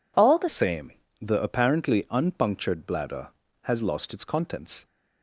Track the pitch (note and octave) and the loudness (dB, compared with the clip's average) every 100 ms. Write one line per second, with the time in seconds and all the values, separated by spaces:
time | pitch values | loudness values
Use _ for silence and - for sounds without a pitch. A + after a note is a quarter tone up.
0 | _ - A3+ E4+ F#4+ - F#2+ E2 C#2 - | _ 6 6 6 2 2 0 0 -8 -20
1 | _ _ G#2 G#2 - - B2 D#3 D3 G#2+ | _ _ -2 0 0 2 2 2 2 0
2 | - B2 F3 - A2 F#2+ - E2+ - E2+ | 0 -2 -2 0 -2 0 -4 -4 -4 -6
3 | C#2 C2+ C2 _ _ _ - A#2 G#2 D2 | -4 -8 -12 _ _ _ -4 -2 -2 -4
4 | - G#2 - D#3 E3+ C2+ D#2+ - - _ | -6 -10 -6 -4 -4 -8 -8 -10 -10 _
5 | _ _ | _ _